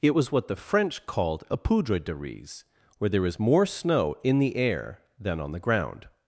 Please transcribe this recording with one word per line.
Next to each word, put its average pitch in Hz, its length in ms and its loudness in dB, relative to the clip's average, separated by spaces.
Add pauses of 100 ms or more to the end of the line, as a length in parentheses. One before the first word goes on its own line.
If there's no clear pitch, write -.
It 147 140 4
was 147 180 2
what 135 160 0
the 98 80 -4
French - 500 -2
called 82 440 -2
a - 80 -2
poudre 139 420 0
de 80 160 -6
riz, 69 480 -12 (360)
where 107 100 0
there 92 160 2
is 87 140 -2
more 143 260 4
snow 139 580 0
in 131 160 4
the 139 160 2
air 98 460 -4 (180)
than 92 200 -2
on 73 120 -6
the 85 80 -6
ground. 85 480 -2 (200)